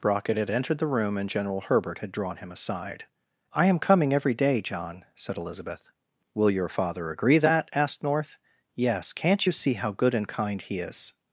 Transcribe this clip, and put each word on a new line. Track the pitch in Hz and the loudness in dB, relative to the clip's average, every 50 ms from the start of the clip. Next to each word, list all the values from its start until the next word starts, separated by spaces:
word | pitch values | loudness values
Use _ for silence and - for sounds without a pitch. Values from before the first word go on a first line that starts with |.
Brockett | - 107 101 101 - - 110 | 0 0 0 0 0 -2 0
had | 107 104 101 | 0 0 -2
entered | 107 120 131 - 151 147 | -2 -4 -2 -2 -2 -2
the | 165 | -2
room | 151 135 120 107 104 104 | -2 0 0 0 0 -2
and | 101 101 98 | -2 -4 -2
General | - 104 101 98 95 95 | -4 -4 -2 -2 -4 -6
Herbert | - - 135 113 - - 87 - | 0 2 2 2 2 0 -8 -8
had | - 98 | -10 -8
drawn | - 107 101 90 87 | -6 -6 -6 -6 -6
him | - 107 90 | -10 -12 -10
aside. | 90 - - - 101 90 92 98 - - - _ _ _ _ _ _ _ _ _ - | -6 -4 -4 -4 -4 -4 -6 -10 -10 -12 -14 _ _ _ _ _ _ _ _ _ 0
"I | 151 170 | 2 4
am | 190 185 160 | 4 4 2
coming | - - 196 185 156 135 139 | 6 4 6 6 6 4 2
every | 143 - 143 117 | 2 2 0 2
day, | 117 135 143 135 113 | 4 2 2 2 2
John!" | 95 - 98 90 87 85 85 92 - _ _ | -2 -4 -6 -6 -8 -8 -10 -12 -16 _ _
said | - - - 95 | -8 -6 -6 -4
Elizabeth. | 87 85 85 85 87 85 85 85 - _ _ _ _ _ _ _ _ _ _ _ | -6 -6 -6 -8 -8 -8 -10 -10 -10 _ _ _ _ _ _ _ _ _ _ _
"Will | 107 107 104 | 2 4 4
your | 98 92 90 | 4 2 0
father | 82 - - 95 87 85 90 82 80 | 0 0 -2 -2 -2 -2 -4 -6 -6
agree | 78 - - 120 147 | -4 0 4 6 6
that?" | 160 151 156 165 160 - - - | 6 6 4 2 2 -2 -2 0
asked | 143 147 143 - - | 0 0 0 -2 -4
North. | - 143 143 151 151 - - _ _ _ _ _ _ _ _ | -2 -2 -2 -2 -2 -6 -14 _ _ _ _ _ _ _ _
"Yes, | - 123 123 107 92 87 - - | 0 0 0 0 0 -2 -4 -4
can't | - - 165 196 196 - | 0 2 2 2 4 2
you | 196 | 0
see | 165 - - 151 120 | 0 2 2 0 0
how | 101 - 107 | 0 -2 -6
good | 101 - 127 127 123 | -2 2 2 2 2
and | 110 107 - | 0 -4 -4
kind | - - 110 104 101 95 | -4 -4 -4 -4 -4 -6
he | - - 101 90 | -6 -6 -6 -6
is!" | 87 85 - - - - _ _ _ _ | -6 -4 -4 -4 -4 -4 _ _ _ _